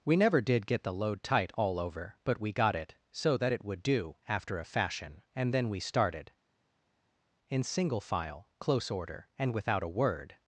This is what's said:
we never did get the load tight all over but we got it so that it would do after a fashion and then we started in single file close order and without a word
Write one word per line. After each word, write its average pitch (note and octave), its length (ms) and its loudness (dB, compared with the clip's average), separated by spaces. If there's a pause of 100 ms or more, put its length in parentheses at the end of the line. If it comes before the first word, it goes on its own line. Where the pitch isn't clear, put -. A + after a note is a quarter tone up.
we D3+ 120 2
never F#3 260 10
did A#2 240 4
get - 180 0
the F#2 100 -4
load G#2 280 -2
tight G#2+ 340 2
all F#2+ 240 0
over F2 440 -6
but - 180 0
we G#2+ 100 -2
got G#2+ 240 2
it D#2+ 200 -8 (180)
so D3 240 0
that B2+ 160 0
it A2+ 120 -4
would G2 180 -8
do A2 340 -2 (120)
after G2 320 -4
a E2 40 -10
fashion - 600 -6 (100)
and B2+ 180 -2
then B2+ 160 -2
we G2+ 120 -4
started F2 500 -2 (1200)
in C3 140 -2
single C#3+ 380 -4
file E2 480 -8 (100)
close C3 320 -2
order - 380 -10 (100)
and B2+ 160 -4
without G2+ 280 -2
a E2+ 60 -6
word F2 460 -4 (200)